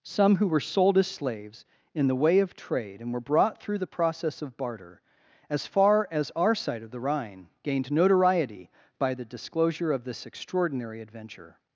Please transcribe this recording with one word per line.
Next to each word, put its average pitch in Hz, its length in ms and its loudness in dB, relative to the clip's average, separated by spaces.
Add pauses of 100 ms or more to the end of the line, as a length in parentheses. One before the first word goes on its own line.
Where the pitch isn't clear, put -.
Some 202 340 4
who 196 100 2
were 160 120 2
sold 190 380 2
as 190 100 4
slaves 110 580 -8 (280)
in 143 140 2
the 131 80 2
way 160 240 4
of 190 160 -2
trade 107 460 -6
and 120 120 -6
were 123 60 -4
brought 160 420 0
through 208 160 -4
the 180 100 -4
process 165 540 -2
of 135 160 -8
barter 110 440 -8 (480)
as 147 180 -4
far 208 420 4
as 151 260 -2
our 196 200 2
side 120 260 -6
of 110 100 -12
the 123 80 -8
Rhine, 117 500 -6 (120)
gained 135 300 -2
notoriety 175 760 2 (280)
by 131 160 0
the 123 120 -8
disclosure 165 680 -2
of 123 140 -2
this 123 200 -10
extraordinary 127 760 -4
adventure. 107 560 -14 (180)